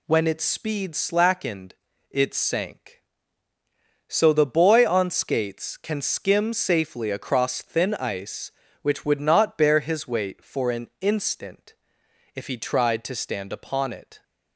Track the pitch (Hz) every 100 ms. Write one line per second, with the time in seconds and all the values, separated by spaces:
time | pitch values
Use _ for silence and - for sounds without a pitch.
0 | - 160 160 160 - - 220 214 190 156
1 | - 170 175 180 127 98 92 - _ _
2 | _ 139 135 - - 117 95 - - _
3 | _ _ _ _ _ _ _ _ _ _
4 | _ - 160 151 143 156 180 226 240 185
5 | 185 - - 127 101 - - - - 147
6 | - - 190 202 214 226 - 170 156 123
7 | 110 101 - 131 127 - - 165 190 214
8 | 127 95 101 - - _ _ _ 143 139
9 | 147 139 147 170 214 - 151 151 135 160
10 | - 117 101 - _ 139 127 120 120 _
11 | 196 214 - - 98 - - _ _ _
12 | _ _ _ - - 123 - 135 120 117
13 | - 123 - 101 98 104 - 135 135 92
14 | - - _ _ _